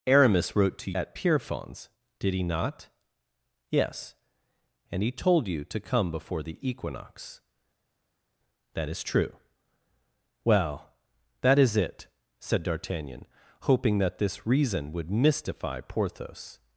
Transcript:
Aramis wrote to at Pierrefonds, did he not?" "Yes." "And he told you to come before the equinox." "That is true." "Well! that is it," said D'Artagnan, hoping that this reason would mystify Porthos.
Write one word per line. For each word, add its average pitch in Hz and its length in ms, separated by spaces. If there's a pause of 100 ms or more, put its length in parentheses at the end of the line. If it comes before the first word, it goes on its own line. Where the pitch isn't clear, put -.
Aramis 127 480
wrote 98 240
to - 160
at - 200
Pierrefonds, - 760 (300)
did 98 140
he 92 100
not?" 87 460 (840)
"Yes." - 440 (760)
"And 92 120
he 117 80
told 165 360
you 78 180
to - 160
come 98 300
before 78 320
the 82 180
equinox." 76 800 (1300)
"That 78 160
is 82 140
true." - 340 (1080)
"Well! 90 480 (500)
that 135 160
is 117 180
it," - 300 (320)
said 95 240
D'Artagnan, 80 640 (360)
hoping 117 360
that 95 200
this - 280
reason 107 460
would 82 180
mystify 101 720
Porthos. - 760 (180)